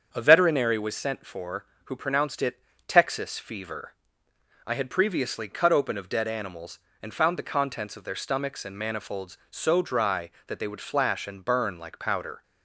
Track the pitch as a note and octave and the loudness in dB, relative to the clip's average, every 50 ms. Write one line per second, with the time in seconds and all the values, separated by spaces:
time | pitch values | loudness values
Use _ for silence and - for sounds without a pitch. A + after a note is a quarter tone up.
0 | _ _ - B2+ A#2 C3+ D#3+ F3+ F#3 E3+ D#3 C#3 A#2+ A#2 A2+ G#2+ G#2 G#2+ - - | _ _ -10 0 10 10 10 10 10 4 4 2 2 2 2 0 0 -4 -6 -4
1 | - C#3 C3 - - - - G2 F2+ F2 F2+ G2+ - _ _ _ _ - C3+ - | -4 -4 -4 -4 -10 -12 -10 -8 -6 -6 -6 -8 -8 _ _ _ _ -10 -10 -6
2 | - C#3+ C3+ C#3+ D3 D3 - - C#3 B2 - _ _ _ _ _ _ - - F3+ | -4 0 0 0 0 0 -2 -2 -2 -2 -2 _ _ _ _ _ _ 6 6 6
3 | - - - - G2+ - - - - - A2+ G2 F#2 E2+ D#2+ D2 - - _ _ | 6 6 -4 -8 -8 -8 -8 -12 -10 -10 -12 -12 -10 -10 -10 -12 -12 -14 _ _
4 | _ _ _ _ _ _ _ _ _ _ _ _ _ - A#2 C3 C3+ B2+ - - | _ _ _ _ _ _ _ _ _ _ _ _ _ -6 -4 -4 -4 -4 0 0
5 | G3 G#3+ F#3 D3+ B2+ - - - A2 G2+ - - - E3+ E3+ D3 C3 B2 A2 G#2 | 0 2 0 -2 -2 -4 -4 -8 -10 -10 -4 2 4 4 4 4 2 0 -4 -6
6 | F#2 F#2 - A2+ A2 A2 A2 A2 G2+ F#2 F2+ E2+ E2 E2 - - _ _ _ _ | -6 -2 -2 -2 0 0 -2 -4 -6 -8 -8 -10 -12 -12 -14 -18 _ _ _ _
7 | - - - - D#3 E3+ F3+ - - - - D3 C#3 C#3 - A#2+ G#2+ G#2 - G#2+ | -14 -12 0 2 2 2 2 -2 -8 -4 -2 -2 -2 -2 -4 -8 -8 -8 -10 -12
8 | F#2 G#2 F#2+ - - - C#3 C3+ C#3+ C#3 C#3 - - G2+ G2 G2+ G#2+ A2 A2 G#2+ | -8 -8 -8 -8 -4 -4 -2 -2 -2 -4 -6 -8 -12 -10 -8 -6 -6 -4 -4 -6
9 | - - G#2 G2 F#2+ F2+ - _ _ _ - - - D#3 E3 F3+ E3+ - B2+ A#2+ | -6 -6 -6 -6 -6 -8 -14 _ _ _ -14 -2 2 4 4 4 2 2 0 2
10 | A2 G2+ F#2+ F2+ E2+ F2 _ - _ - A2+ - G#2+ G#2 G#2 G2+ - - - C#3+ | 2 2 2 0 -4 -8 _ -20 _ -8 -6 -4 -4 -6 -6 -8 -10 -2 0 0
11 | C3+ A#2 G2+ - - G2+ G2 G2 F#2 - B2 B2+ A#2+ G#2 F2+ E2+ E2 E2 - _ | 2 2 0 -2 -6 -10 -10 -6 -2 0 0 2 0 -2 -4 -8 -12 -14 -12 _
12 | - A2 G2+ F#2 E2+ D#2+ B1 - _ _ _ _ | -4 -2 -2 -2 -4 -8 -12 -14 _ _ _ _